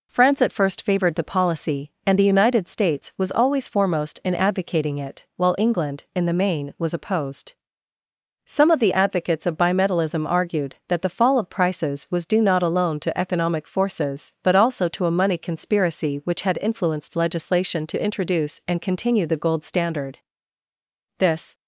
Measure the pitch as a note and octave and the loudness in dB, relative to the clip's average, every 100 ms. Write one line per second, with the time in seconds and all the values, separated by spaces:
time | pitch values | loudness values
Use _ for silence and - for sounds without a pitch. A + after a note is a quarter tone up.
0 | _ - C4 C#4 A3 - G3 - - G3 | _ 4 4 4 0 2 0 0 -2 2
1 | F3+ D#3+ - F#3 F3+ D#3+ - C#3 C#3+ _ | 0 0 -2 0 0 0 -2 -4 -6 _
2 | - F#3+ G3 G3 A3 B3 F3 - G3 C#3+ | 0 4 4 6 4 2 -2 -2 0 0
3 | - - F#3 - C4 C#4 - G#3 G3 D#3+ | -6 -4 -2 2 2 0 -2 0 0 0
4 | D3+ - F#3 F#3 F#3+ F#3+ - D#3+ D3 C#3+ | -2 -4 -4 0 0 0 -2 -2 -2 -4
5 | C#3 - _ - F3+ - A3+ G#3 D3 C#3+ | -8 -12 _ -2 0 2 0 0 -2 -6
6 | _ F#3 F3 E3+ G3+ D#3 C#3+ - E3 E3 | _ -2 0 0 0 -2 -6 -4 -4 -4
7 | - F#3 C#3 C3+ - _ _ _ _ _ | -4 -4 -4 -8 -12 _ _ _ _ _
8 | _ _ _ _ - - D#4 D4+ G#3+ - | _ _ _ _ -6 2 4 4 2 2
9 | G3 F3+ - D#3+ F3+ D#3+ F3 F#3 G3 F3 | 0 0 -2 -2 -2 0 2 2 2 0
10 | D#3 D#3+ D#3 F3+ F3+ D#3+ C#3 - _ F3 | 0 -2 0 -2 0 -4 -4 -10 _ -2
11 | F#3 - A#3+ C4+ F#3+ - F3+ F#3 D3 C#3 | -2 0 2 2 -2 0 0 0 -4 -4
12 | - F3 E3+ A3 G#3 F#3 F3 F3+ F3 D3+ | -4 -4 0 2 4 2 2 0 0 -2
13 | - - F3+ E3+ E3+ D#3+ - - F#3+ - | -4 -4 -2 0 0 -2 -4 -2 -2 -2
14 | C#3+ C#3 - _ F#3 F#3 A#3+ - E3+ - | -4 -4 -10 _ 2 4 4 2 -4 0
15 | F3 E3+ G3 F3 - E3 - G#3 F3 - | 0 2 0 -2 -4 -6 0 0 2 0
16 | D3+ C#3+ F3 F3 G3+ F3 A3 A3 E3+ D3+ | -2 -2 -4 -2 -2 -2 -2 0 -2 -2
17 | - E3+ E3+ E3+ - F3+ F#3 D#3+ D#3 - | -4 -2 -2 -2 0 0 0 -2 -2 -2
18 | G3+ - F3 F3 D3+ - - E3+ - F#3 | -2 -2 -2 0 -2 -6 -4 -2 -2 -2
19 | A#3+ A#3 D#3+ D#3+ E3 D#3+ - F3+ E3+ D#3 | 0 0 0 0 0 -2 -2 -2 -2 -4
20 | C3+ - _ _ _ _ _ _ _ _ | -8 -12 _ _ _ _ _ _ _ _
21 | _ _ F#3 D#3+ - - | _ _ 0 2 -6 -10